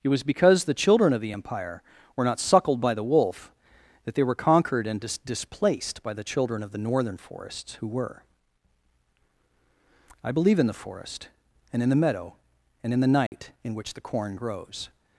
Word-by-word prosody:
It 135 Hz, -, +1 dB
was 135 Hz, -2 st, +1 dB
because 180 Hz, +6 st, +6 dB
the 150 Hz, -, -1 dB
children 200 Hz, -, +5 dB
of 115 Hz, -, -2 dB
the 110 Hz, -1 st, -6 dB
Empire 100 Hz, -2 st, -9 dB, 0.3 s
were 125 Hz, -, 0 dB
not 120 Hz, -1 st, 0 dB
suckled 150 Hz, -9 st, +4 dB
by 120 Hz, -1 st, +1 dB
the 105 Hz, -1 st, -6 dB
wolf 130 Hz, -, +1 dB, 0.5 s
that 115 Hz, -, -8 dB
they 140 Hz, -, +3 dB
were 125 Hz, -2 st, -1 dB
conquered 155 Hz, -8 st, +3 dB
and 110 Hz, -1 st, -4 dB
dis 115 Hz, -4 st, -5 dB
displaced -, -, -3 dB
by 110 Hz, -, -7 dB
the 105 Hz, 0 st, -10 dB
children 115 Hz, -3 st, -3 dB
of 100 Hz, -, -13 dB
the 105 Hz, -, -9 dB
Northern 115 Hz, -2 st, -2 dB
forests -, -, -13 dB
who 115 Hz, -, -8 dB
were. 125 Hz, +1 st, -6 dB, 2.0 s
I 125 Hz, -, -4 dB
believe 180 Hz, +10 st, +4 dB
in -, -, +5 dB
the 105 Hz, -, -3 dB
forest, -, -, -12 dB, 0.4 s
and 120 Hz, -, -1 dB
in 125 Hz, -, +2 dB
the 135 Hz, -, +4 dB
meadow, 150 Hz, -3 st, 0 dB, 0.5 s
and 115 Hz, -, -3 dB
in 125 Hz, -, +2 dB
the 130 Hz, -, +3 dB
night 135 Hz, -2 st, +1 dB
in 115 Hz, -2 st, -7 dB
which 110 Hz, -1 st, -9 dB
the -, -, -15 dB
corn 105 Hz, -2 st, -6 dB
grows. 110 Hz, -2 st, -9 dB
125 Hz, 190 wpm, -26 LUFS, 110-140 Hz, 2.0 s, because